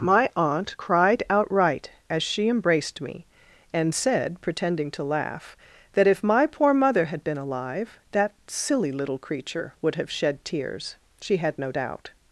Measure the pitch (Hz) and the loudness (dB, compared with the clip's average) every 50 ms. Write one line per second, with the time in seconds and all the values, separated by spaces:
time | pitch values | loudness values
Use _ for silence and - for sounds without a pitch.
0 | 160 180 190 220 262 - _ 170 165 147 143 165 202 - - - - - 185 170 | 4 6 4 4 4 2 _ 0 0 0 0 -2 -4 -6 -10 -12 -2 2 4 4
1 | 175 196 226 233 - - 196 208 208 - 196 196 185 165 135 120 - - - _ | 6 4 4 2 0 2 2 2 2 2 2 2 4 2 2 -2 -8 -16 -20 _
2 | _ _ 165 160 - - - - 208 226 240 233 180 175 165 151 143 - - - | _ _ -4 -4 -2 -4 -2 0 0 0 0 2 2 2 2 2 0 -4 -10 -10
3 | 143 - - - - _ _ _ _ _ _ _ _ _ - 170 160 160 160 - | -10 -10 -10 -14 -16 _ _ _ _ _ _ _ _ _ -2 0 0 0 0 0
4 | - 262 254 160 120 143 175 - - 180 160 - 196 175 175 156 147 147 - - | 0 0 0 2 0 -2 -6 -4 -6 -6 -4 -2 -2 -2 0 -2 -4 -6 -6 -6
5 | 147 139 151 151 139 - 131 156 - - - _ - - - - - _ - 196 | -4 -2 -2 -2 -2 -4 -8 -10 -14 -20 -20 _ -20 -20 -20 -20 -20 _ 2 4
6 | 196 196 190 - - 208 214 240 294 302 - - 302 285 277 269 269 269 247 185 | 6 6 4 4 2 2 4 4 2 2 2 2 4 4 4 4 4 4 4 2
7 | 165 151 165 151 _ 160 151 143 139 139 135 127 127 127 131 185 226 - - _ | 0 0 -4 -6 _ -4 -4 -4 -4 -6 -6 -6 -6 -6 -6 -8 -8 -10 -12 _
8 | _ _ - 208 202 208 _ _ _ - - - - - 294 262 190 143 131 139 | _ _ 0 0 0 0 _ _ _ -12 -8 -8 -2 0 0 0 0 -2 -2 -4
9 | 139 139 131 135 - - 160 135 - - - 170 165 139 - _ - 160 151 165 | -4 -4 -4 -6 -4 -6 -6 -6 -6 -8 -8 -8 -8 -8 -10 _ -2 -2 -2 -2
10 | - - - - 170 147 143 143 _ - - 151 127 - - - - - - _ | -6 -6 -4 -2 -2 -2 -2 -2 _ -6 -6 -4 -4 -6 -8 -10 -12 -14 -16 _
11 | _ _ _ _ - - 208 170 170 156 - - 135 135 127 147 131 - - - | _ _ _ _ -2 -2 -2 0 0 -2 -2 -4 -6 -4 -4 -4 -4 -4 -8 -10
12 | _ - _ _ _ _ | _ -18 _ _ _ _